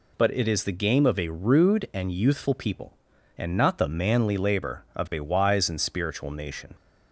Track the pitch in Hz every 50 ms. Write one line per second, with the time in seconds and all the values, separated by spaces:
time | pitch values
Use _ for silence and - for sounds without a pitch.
0 | _ _ _ - 117 107 - - 113 110 107 98 - 104 90 92 101 104 120 143
1 | 143 131 95 95 87 82 80 82 92 110 135 156 175 190 208 220 - - - 98
2 | 92 92 90 90 107 131 143 - - - 131 - - 107 92 - - - _ _
3 | _ _ _ _ _ _ _ - 85 85 90 101 131 170 185 - 87 73 80 82
4 | 87 104 117 123 113 104 104 95 95 101 104 95 78 65 62 - - _ _ -
5 | 90 - 85 78 73 76 87 95 98 101 104 101 92 - 82 76 - - - 90
6 | 85 80 76 - - 71 73 76 73 71 71 - - - - - _ _ _ _
7 | _ _